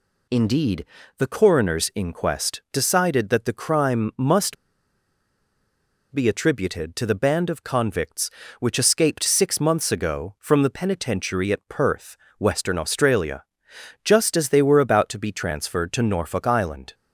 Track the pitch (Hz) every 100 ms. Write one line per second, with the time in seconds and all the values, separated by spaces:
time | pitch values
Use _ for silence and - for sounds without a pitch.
0 | _ _ _ 123 110 135 139 90 - -
1 | - _ 135 - 214 156 95 82 - -
2 | 87 - 85 73 - - _ 139 - 185
3 | 180 131 104 117 - - - 156 139 120
4 | 110 - 131 190 - - _ _ _ _
5 | _ _ _ _ _ _ _ _ _ _
6 | _ 131 120 - 160 135 92 87 80 -
7 | 113 98 139 160 175 156 - 127 113 90
8 | 78 - - - - - 120 - - -
9 | 156 - - - 190 - 151 165 - 95
10 | 87 73 85 _ - 147 139 - 185 190
11 | - 98 - 92 98 101 _ - 123 80
12 | - - _ _ 101 - - 87 76 -
13 | 143 117 78 69 _ _ _ - - _
14 | - 220 - 170 147 143 139 147 123 107
15 | - 107 107 - 90 76 - 90 87 -
16 | 117 90 82 92 123 120 87 69 65 _
17 | _